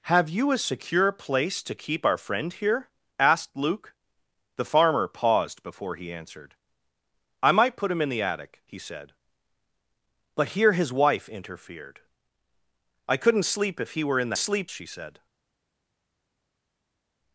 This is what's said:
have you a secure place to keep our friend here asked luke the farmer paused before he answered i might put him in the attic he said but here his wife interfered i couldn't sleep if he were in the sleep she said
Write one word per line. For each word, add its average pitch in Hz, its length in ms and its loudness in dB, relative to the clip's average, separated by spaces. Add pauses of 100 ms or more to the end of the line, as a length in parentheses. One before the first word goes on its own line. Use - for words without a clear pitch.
have 170 260 4
you 240 220 0
a 262 60 2
secure 185 540 0
place 151 520 -2
to - 120 -6
keep - 300 -6
our 92 120 4
friend 110 340 -4
here 220 380 -2 (300)
asked 151 360 4
luke 151 380 -4 (600)
the 123 100 -4
farmer 151 420 4
paused 104 560 0
before 92 320 -8
he 85 160 -12
answered 80 440 -14 (880)
i 139 100 6
might 233 260 2
put 196 140 -4
him 170 100 -2
in 147 80 0
the 120 120 -2
attic 82 440 -4
he 98 140 -14
said 73 340 -14 (1200)
but 143 140 0
here 214 240 4
his 170 180 0
wife 135 380 2
interfered 85 720 -14 (1040)
i 131 100 2
couldn't 226 260 4
sleep 208 360 -4
if 117 140 -6
he 156 100 -2
were 139 160 0
in 123 100 -2
the 110 80 -2
sleep 202 360 -2
she - 160 -14
said - 340 -14 (2250)